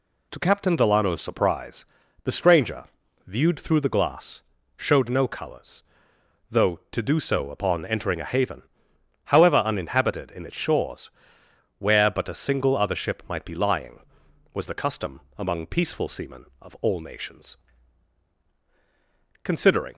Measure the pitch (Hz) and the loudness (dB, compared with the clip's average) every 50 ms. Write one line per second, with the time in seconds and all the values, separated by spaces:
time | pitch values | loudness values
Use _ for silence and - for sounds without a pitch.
0 | _ _ _ _ _ _ - - - 175 202 - - 185 175 135 120 107 104 107 | _ _ _ _ _ _ -10 -2 2 2 2 2 2 0 2 4 4 4 4 4
1 | 104 95 85 80 - - - - 104 95 82 65 64 60 - - - _ _ _ | 4 2 -2 -2 -6 -10 -2 2 2 2 2 0 -6 -14 -16 -18 -20 _ _ _
2 | _ _ _ _ _ - - - - 175 175 156 117 - 73 64 60 _ _ _ | _ _ _ _ _ -6 -6 4 6 6 6 6 4 0 -6 -12 -14 _ _ _
3 | _ _ _ _ _ - 92 117 147 170 170 - - - 160 151 139 131 - 104 | _ _ _ _ _ -8 -2 0 0 0 0 -2 -2 0 0 0 2 2 2 2
4 | 90 73 65 - - - - - _ _ _ _ _ _ _ - - - 147 139 | 0 0 -2 -10 -16 -18 -20 -20 _ _ _ _ _ _ _ -10 0 2 2 2
5 | 131 110 123 135 135 - - - 85 65 - 62 - - - - _ _ _ _ | 2 0 0 0 0 -2 -4 -10 -12 -12 -14 -16 -18 -20 -20 -20 _ _ _ _
6 | _ _ _ _ _ _ _ _ _ _ 110 113 107 92 85 - _ _ - 117 | _ _ _ _ _ _ _ _ _ _ 2 2 2 2 0 -4 _ _ -6 -4
7 | 110 117 151 160 - - 110 82 69 69 73 _ - 95 87 82 82 98 110 107 | 0 0 0 0 0 0 -2 -2 -2 -4 -8 _ 0 0 0 0 -2 -4 -4 -4
8 | - 101 90 82 76 - - 131 131 - 69 64 - _ _ _ _ _ _ _ | -2 -2 -2 -2 -4 -2 0 -2 -2 -2 -6 -16 -16 _ _ _ _ _ _ _
9 | _ _ _ _ _ - - 151 175 175 151 123 101 110 107 98 85 - - 131 | _ _ _ _ _ 4 6 8 8 8 6 4 2 2 0 -2 -2 0 0 0
10 | 123 117 - 80 69 - - 92 85 - - - - 160 156 135 87 65 62 - | 0 0 -2 -4 -12 -10 -12 -12 -12 -10 -8 -6 -2 0 0 0 0 -2 -8 -14
11 | - - _ _ _ _ _ _ _ _ _ _ _ _ _ _ 101 101 107 107 | -16 -18 _ _ _ _ _ _ _ _ _ _ _ _ _ _ 0 2 4 4
12 | 104 107 - 98 87 - 85 - - - 139 139 131 135 135 104 104 95 90 - | 4 4 2 0 -4 -4 -6 -6 -2 -2 -2 0 2 0 2 2 0 0 0 -4
13 | - - 98 - - - 90 80 - - 85 82 101 101 95 78 65 60 60 55 | -4 -6 -6 -8 -8 -8 -8 -8 -6 -8 -4 0 2 2 2 0 -2 -10 -18 -20
14 | _ _ _ _ _ _ _ _ _ _ _ 98 90 - 85 - - 143 - - | _ _ _ _ _ _ _ _ _ _ _ -8 -6 -6 -8 -4 -4 -4 -4 -4
15 | - 76 67 - - _ _ - 101 90 87 82 80 - - 170 175 - - - | -8 -8 -8 -12 -20 _ _ -6 -4 -4 -2 -4 -6 -4 -2 -2 -2 -2 -4 -6
16 | 90 78 - - 82 67 67 65 - _ _ _ - 92 - - - 113 95 85 | -6 -6 -6 -10 -10 -12 -12 -20 -20 _ _ _ -20 -20 -12 -2 -2 -2 -2 -2
17 | 82 71 62 - - - 69 65 - - - _ _ _ _ _ _ _ _ _ | -6 -10 -12 -12 -12 -12 -12 -16 -18 -18 -18 _ _ _ _ _ _ _ _ _
18 | _ _ _ _ _ _ _ _ _ _ _ _ _ _ _ _ _ _ _ _ | _ _ _ _ _ _ _ _ _ _ _ _ _ _ _ _ _ _ _ _
19 | _ _ _ _ _ _ _ _ _ - 170 - - 196 135 95 69 64 - | _ _ _ _ _ _ _ _ _ -4 -2 4 4 4 4 4 -4 -4 -10